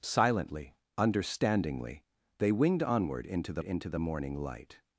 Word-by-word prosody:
Silently, 90 - +1 0.2
understandingly, 95 - +1 0.4
they 105 0 +4
winged 160 - +4
onward 95 - 0
into - - -4
the - - -4
into 90 -3 -4
the 85 - -4
morning 75 -4 -3
light. 70 -3 -9
85 Hz, 130 wpm, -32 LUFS, 70-105 Hz, 0.4 s, they